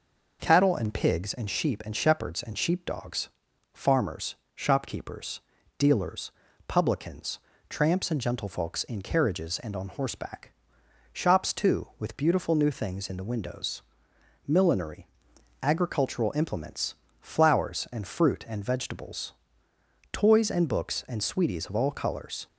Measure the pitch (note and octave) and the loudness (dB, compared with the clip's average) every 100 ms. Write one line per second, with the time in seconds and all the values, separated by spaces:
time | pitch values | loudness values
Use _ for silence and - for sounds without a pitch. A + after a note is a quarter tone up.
0 | _ _ _ _ - E3 F#3+ E3+ G#2+ - | _ _ _ _ 4 6 6 0 -2 0
1 | C#3+ E2+ F#2+ - G#2 - D#3 A2 G#2+ G#2 | 2 2 -2 -6 -6 -2 -2 -2 -6 0
2 | D#3 D#3 D#2+ D#2+ - G#2 - F3+ - G2+ | 2 2 0 -6 -8 -4 -2 -2 -2 -6
3 | - - - _ _ _ _ - - C3+ | -6 -8 -10 _ _ _ _ -2 2 2
4 | F#2 D#2+ - - _ - - C#3 - F#2 | 2 -6 -10 -12 _ -6 2 2 0 -8
5 | - E2+ - - _ _ _ _ C#3+ A#2+ | -8 -10 -12 -14 _ _ _ _ 4 4
6 | F2 - - _ _ _ - F3 D#3 G2 | 0 -8 -14 _ _ _ -2 0 2 -2
7 | E2+ C#2+ - - _ _ _ - D3+ F#3 | -4 -10 -10 -12 _ _ _ 0 2 2
8 | - D3+ A#2+ A#2+ G#2 - E2 - - A2 | 0 -2 0 -2 -4 -4 -4 -4 -6 -6
9 | - E3 B2+ F2+ E2 - A2 G2 F#2+ - | -2 2 2 0 -6 -6 -6 -6 -6 -4
10 | C3+ - - - - _ _ _ _ _ | -6 -6 -10 -12 -16 _ _ _ _ _
11 | _ - F3+ F#3 - - G3 G2 - _ | _ 0 4 4 2 0 2 2 -2 _
12 | G#2+ - D3+ F3+ - D#3 D3 - G2+ F#2+ | -8 0 0 2 2 2 2 0 -4 -4
13 | - F#2 G2 A#2+ E2+ - - - _ _ | -6 -6 -4 -4 -4 -8 -8 -10 _ _
14 | _ _ _ _ - E3 F#3+ A2 D#2+ D#2 | _ _ _ _ 2 4 6 4 0 -8
15 | - _ _ _ _ _ C3 E3 F3+ - | -18 _ _ _ _ _ 0 2 2 2
16 | C3+ - A2 - - F2 D#2 - - - | 0 2 0 0 -2 -2 -6 -8 -8 -10
17 | _ _ - - D#3+ A#2+ D#2+ - - A#2 | _ _ -6 4 6 6 2 -6 -8 -8
18 | F#2+ - D#3+ - - G#2+ G2+ B2+ - - | -8 2 2 2 -4 -6 -2 -2 -2 -8
19 | - - - _ _ _ _ _ _ _ | -8 -10 -12 _ _ _ _ _ _ _
20 | _ - G#3 A3 G#3+ F3 D#3 F#2+ - - | _ 2 6 6 4 2 2 2 0 -6
21 | - A#2 - - D#3+ E2+ - G#2 C3+ C#3+ | -4 -4 -4 0 0 0 -2 0 0 0
22 | G2 E2 - - - | -4 -4 -8 -12 -12